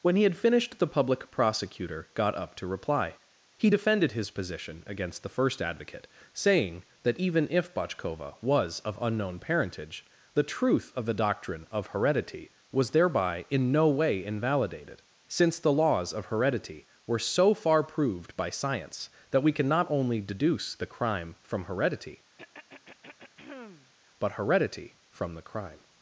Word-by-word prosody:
When 175 Hz, +1 st, +4 dB
he 205 Hz, -, +6 dB
had 195 Hz, -4 st, +5 dB
finished 235 Hz, +4 st, +3 dB
the 175 Hz, -4 st, +1 dB
public 130 Hz, -3 st, +1 dB
prosecutor 90 Hz, -7 st, -1 dB
got -, -, +1 dB
up -, -, -8 dB
to -, -, -9 dB
reply. 95 Hz, +11 st, -1 dB, 0.4 s
He 220 Hz, -, +5 dB
defended 205 Hz, -4 st, +4 dB
his 105 Hz, -3 st, -4 dB
position 85 Hz, -3 st, -8 dB
against 95 Hz, -3 st, -7 dB
the -, -, -10 dB
first 130 Hz, 0 st, +1 dB
advocate, 85 Hz, -2 st, -7 dB, 0.3 s
saying 100 Hz, -, +2 dB, 0.2 s
that 120 Hz, +8 st, +1 dB
even 170 Hz, -4 st, +2 dB
if 175 Hz, +2 st, +1 dB
Botchkova 80 Hz, -, -7 dB
was 120 Hz, -10 st, +1 dB
of 105 Hz, -2 st, -7 dB
unknown 110 Hz, -6 st, -2 dB
parentage -, -, -3 dB, 0.3 s
the 145 Hz, -, +5 dB
truth 255 Hz, +10 st, +1 dB
of 125 Hz, -3 st, -4 dB
the 115 Hz, -, 0 dB
doctrine 100 Hz, -6 st, -2 dB
of -, -, -4 dB
heredity -, -, -1 dB, 0.2 s
was 135 Hz, -3 st, +2 dB
thereby 95 Hz, -, +3 dB
in 130 Hz, -2 st, +2 dB
no 155 Hz, +3 st, +6 dB
way 145 Hz, -, +2 dB
invalidated, 120 Hz, +7 st, -2 dB, 0.3 s
since 170 Hz, -1 st, +3 dB
the 155 Hz, -3 st, +4 dB
laws 140 Hz, -, +3 dB
of 110 Hz, -4 st, -7 dB
heredity 110 Hz, -, -1 dB, 0.2 s
were 115 Hz, 0 st, 0 dB
so 180 Hz, -, +5 dB
far 160 Hz, -5 st, +4 dB
proved 140 Hz, -, -3 dB
by -, -, -3 dB
science -, -, -4 dB, 0.2 s
that 135 Hz, +1 st, +3 dB
we 155 Hz, -, +6 dB
can 145 Hz, -2 st, 0 dB
not 165 Hz, +5 st, +3 dB
only 130 Hz, -6 st, +1 dB
deduce 100 Hz, -1 st, -1 dB
the -, -, -7 dB
crime 95 Hz, -9 st, -3 dB
from -, -, -6 dB
heredity, -, -, -3 dB, 2.0 s
but -, -, -1 dB
heredity -, -, 0 dB
from 85 Hz, -, -7 dB
the 80 Hz, -, -14 dB
crime. -, -, -11 dB
125 Hz, 155 wpm, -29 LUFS, 95-160 Hz, 2.0 s, he